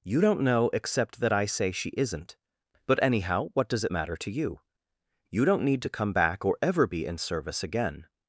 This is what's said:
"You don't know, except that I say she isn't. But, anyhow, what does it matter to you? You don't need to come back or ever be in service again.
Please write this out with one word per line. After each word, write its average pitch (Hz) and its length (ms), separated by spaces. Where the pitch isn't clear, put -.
"You 113 180
don't 208 200
know, 123 320
except - 460
that 117 140
I 104 120
say 101 260
she - 260
isn't. 95 400
But, - 160
anyhow, 107 520
what 131 160
does 107 140
it - 80
matter 82 280
to - 140
you? 110 280
You 113 160
don't 185 180
need 135 200
to 139 60
come 104 220
back 87 320
or 98 180
ever 160 260
be 82 180
in 82 120
service 78 460
again. 80 440